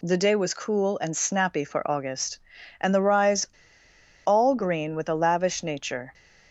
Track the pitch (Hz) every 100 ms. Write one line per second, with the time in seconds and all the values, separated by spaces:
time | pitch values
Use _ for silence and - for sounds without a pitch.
0 | 170 180 202 208 180 - - 208 196 208
1 | 160 156 - 196 185 156 143 - - 147
2 | 135 131 - - _ - - - 185 196
3 | 196 202 202 202 - _ _ _ _ _
4 | _ _ - 208 254 254 185 165 156 156
5 | 156 160 165 175 180 - 165 143 - 131
6 | 127 - _ _ _